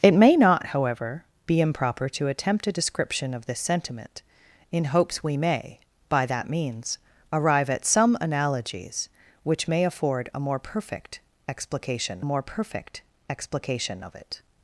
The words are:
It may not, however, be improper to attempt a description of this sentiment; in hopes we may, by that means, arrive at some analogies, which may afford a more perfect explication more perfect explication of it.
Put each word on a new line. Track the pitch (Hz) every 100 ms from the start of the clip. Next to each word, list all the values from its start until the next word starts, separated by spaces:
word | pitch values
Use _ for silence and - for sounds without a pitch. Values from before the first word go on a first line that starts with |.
It | 196
may | 180 233
not, | 339 202 175 -
however, | 143 131 117 117 143 _ _
be | - 165
improper | 156 143 123 - 131
to | - 143
attempt | 139 196 208 -
a |
description | 175 - - - - 131
of | 123
this | 113 123
sentiment; | - 175 - 117 - - _ _ _ _ _
in | 170
hopes | 151 165 175 -
we | 156 143
may, | 165 139 - - _ _ _
by | 143
that | 127 123 -
means, | 160 147 113 - - _ _ _
arrive | 156 156 143 139
at | 131
some | - 214 233 240
analogies, | 160 143 147 131 110 92 92 - - _ _ _
which | 151 160 -
may | 165
afford | 180 - 147 131 117
a | 139
more | 139 135
perfect | - 220 - 95 - - _ _ -
explication | 131 - 139 - 120 - 92
more | 143 143
perfect | - - 220 - - - _ _ -
explication | 139 - 147 - 123 - 92
of | 92
it. | - - - _ _